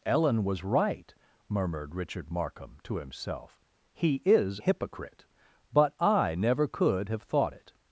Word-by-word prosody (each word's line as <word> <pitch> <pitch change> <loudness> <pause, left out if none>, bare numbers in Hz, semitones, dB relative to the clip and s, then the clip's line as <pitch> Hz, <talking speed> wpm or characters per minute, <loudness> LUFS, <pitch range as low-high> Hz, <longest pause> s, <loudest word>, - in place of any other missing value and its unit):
"Ellen 130 -9 +3
was 95 -3 -2
right!" 95 - 0 0.3
murmured 85 -7 -3
Richard 90 -3 -7
Markham - - -6
to - - -5
himself: 65 -3 -8 0.3
"he 145 -5 0
is 105 - +5
hypocrite! 105 - -3 0.5
But 150 -1 +5
I 195 - +3
never 125 - +2
could 100 -5 +1
have 110 -1 -4
thought - - +1
it!" - - -23
105 Hz, 135 wpm, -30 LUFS, 90-150 Hz, 0.5 s, is